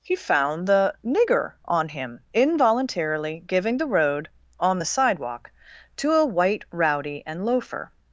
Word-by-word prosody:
He 365 - -1
found 155 - 0
the 195 -1 +4
"nigger" 470 - +2
on 160 -2 0
him 130 -5 -9
involuntarily 220 - +1
giving 190 +6 0
the 320 - -1
road, 150 - +1 0.3
on 185 +1 +2
the 165 - -4
sidewalk, 265 - -1 0.5
to 300 +3 0
a 315 -1 +5
white 195 - +1
rowdy 145 -3 -1
and 165 +6 -6
loafer. 245 +1 -3
185 Hz, 140 wpm, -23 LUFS, 155-255 Hz, 0.5 s, a